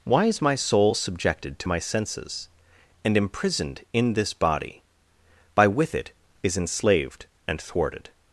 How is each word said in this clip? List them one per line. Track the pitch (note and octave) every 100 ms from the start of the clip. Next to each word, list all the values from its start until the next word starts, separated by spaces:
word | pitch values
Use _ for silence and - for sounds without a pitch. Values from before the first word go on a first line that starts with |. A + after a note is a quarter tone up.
Why | - B2+
is | A3+ G#3+
my | D3
soul | C3+ - G#2+ G#2
subjected | A2 - F2 F#2 D#2+ - C#2
to | F2+
my | E2+
senses, | - A2 G#2+ - - - - _ _ _ _ _
and | A2+ G#2
imprisoned | G2+ - G3 E3+ D2+ C2+ -
in | A#2 A#2+
this | A2 G#2
body | - E2+ D2 C#2 - _ _ _ _ _ _ _
by | - G#2
with | A2 E3
it | C2 - _ _ _
is | G2 F#2
enslaved | E2+ - G#2+ F2+ C2 - - _ -
and | D#2+
thwarted? | - F2+ D2 - - _ _